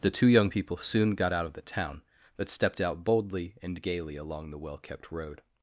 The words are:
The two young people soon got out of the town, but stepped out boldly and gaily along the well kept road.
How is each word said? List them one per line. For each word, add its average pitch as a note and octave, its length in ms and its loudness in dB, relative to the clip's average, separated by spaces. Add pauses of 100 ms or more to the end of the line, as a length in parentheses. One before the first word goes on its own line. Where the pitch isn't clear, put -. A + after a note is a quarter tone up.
The G2 100 4
two - 160 4
young A2 220 8
people F#2 300 -2
soon G#2+ 380 2
got F2+ 180 0
out E2+ 120 -2
of D#2 80 -8
the - 80 -14
town, D2+ 420 -6 (340)
but G2+ 120 -4
stepped - 300 0
out E2+ 240 -2
boldly F#2+ 580 0
and F2 200 -6
gaily E2+ 340 -4
along D2+ 360 -8
the D2+ 60 -12
well D2 200 -10
kept - 340 -14
road. D#2 300 -10 (220)